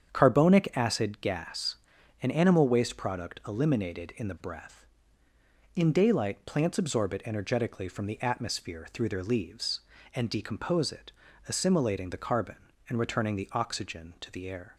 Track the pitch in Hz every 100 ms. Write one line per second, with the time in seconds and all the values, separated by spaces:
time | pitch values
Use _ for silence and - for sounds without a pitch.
0 | _ - 135 131 170 196 - - 117 -
1 | 107 104 104 87 76 - - - _ _
2 | _ _ 127 143 180 170 135 120 120 -
3 | 107 92 85 - - 104 156 120 90 85
4 | 85 - 104 87 92 80 - - _ _
5 | _ _ _ _ _ _ _ - 165 180
6 | 220 180 104 - - 147 165 - 160 120
7 | 101 98 - 107 95 120 117 - 92 -
8 | 101 110 123 123 113 - - 80 82 -
9 | 110 98 92 120 82 107 - - _ -
10 | - - 117 110 - 101 - 175 143 -
11 | - _ - - - - 185 175 120 95
12 | 90 92 - 120 92 - _ _ - 120
13 | 117 - 107 101 - 120 117 - 101 85
14 | 82 - - 90 92 92 90